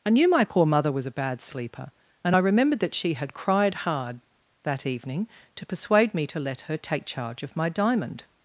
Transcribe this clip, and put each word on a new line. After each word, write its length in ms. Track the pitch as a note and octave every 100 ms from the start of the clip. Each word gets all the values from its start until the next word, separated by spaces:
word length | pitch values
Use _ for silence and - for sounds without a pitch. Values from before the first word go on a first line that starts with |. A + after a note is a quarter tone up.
I 40 | G#3+
knew 180 | A#3 F4
my 160 | E4+
poor 220 | G#3+ F#3
mother 260 | D#3 D3+ D3+
was 140 | C#3
a 60 | B2+
bad 300 | C3 C3+ B2
sleeper; 500 | - C3+ A#2+ - B2+ _ _ _
and 140 | F3
I 40 | F3+
remembered 420 | F#3+ G#3 C#4+ C#4+
that 140 | -
she 200 | - E3
had 180 | B2+ C#3
cried 420 | - - G3 G3+
hard, 460 | F#3 - D3 B2 B2 _ _ _ _
that 220 | D3+ C3+ C#3
evening, 420 | B2 C3 C#3 A3+ - _ -
to 80 |
persuade 500 | - F3+ - G#3 A3+
me 120 | F3 D3
to 120 | E3
let 220 | C3+ C3
her 140 | - D3+
take 300 | - D3+ -
charge 360 | - A#2 A#2+
of 140 | C#3+ E3
my 140 | E3
Diamond. 540 | E3 G#3 B3 C#3+ - - _